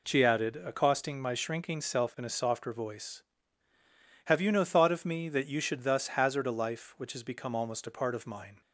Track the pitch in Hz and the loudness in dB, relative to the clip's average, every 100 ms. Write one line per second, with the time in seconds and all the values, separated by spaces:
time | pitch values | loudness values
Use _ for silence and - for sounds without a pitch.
0 | - 143 123 113 110 135 175 - 143 139 | 2 6 6 6 0 -4 -10 2 4 4
1 | - 139 127 120 - 160 170 156 - 127 | -2 -6 -4 -4 -4 -4 -4 -6 -2 0
2 | 123 - 117 - 123 120 127 113 110 107 | 0 -2 -6 -2 0 0 -4 -6 -6 -8
3 | - - _ _ _ _ _ _ _ _ | -14 -16 _ _ _ _ _ _ _ _
4 | _ - - 156 196 208 175 175 165 170 | _ -20 2 2 4 2 4 6 6 4
5 | 175 165 165 143 139 143 - 131 127 135 | -4 -4 -2 -2 -2 -4 -2 -2 2 0
6 | - - 135 139 131 113 113 117 - - | 0 2 2 2 -2 -2 -2 -4 -12 -12
7 | 127 127 117 120 131 117 117 113 - - | -10 -8 -8 -8 -4 -4 -4 -6 -10 -4
8 | 127 120 - 101 98 104 _ | -2 -2 -8 -12 -12 -20 _